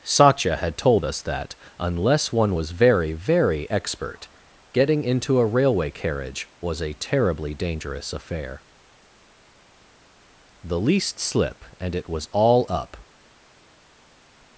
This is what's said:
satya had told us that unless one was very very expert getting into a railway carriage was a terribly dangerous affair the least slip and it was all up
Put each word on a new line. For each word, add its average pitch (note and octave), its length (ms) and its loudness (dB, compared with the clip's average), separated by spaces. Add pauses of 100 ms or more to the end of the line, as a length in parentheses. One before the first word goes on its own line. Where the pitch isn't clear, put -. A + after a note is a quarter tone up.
satya C3 520 4
had E2 220 -4
told G#2+ 280 4
us D2 200 -6
that D2+ 320 -6 (240)
unless F2+ 540 0
one G#2+ 220 2
was E2 180 -2
very F2 420 4
very F2+ 580 0
expert - 580 -6 (440)
getting C#3+ 300 2
into B2+ 360 2
a A#2 80 4
railway A2 420 2
carriage C#2 640 -6 (100)
was E2 220 -4
a D#2 120 -4
terribly D#2 600 -2
dangerous D2 580 -6
affair C#2+ 500 -10 (2000)
the E2+ 180 -2
least F3 400 0
slip - 440 -2 (140)
and F2+ 160 -6
it - 140 -6
was D#2+ 240 -6
all A#2 360 4
up D#2 280 -6 (1600)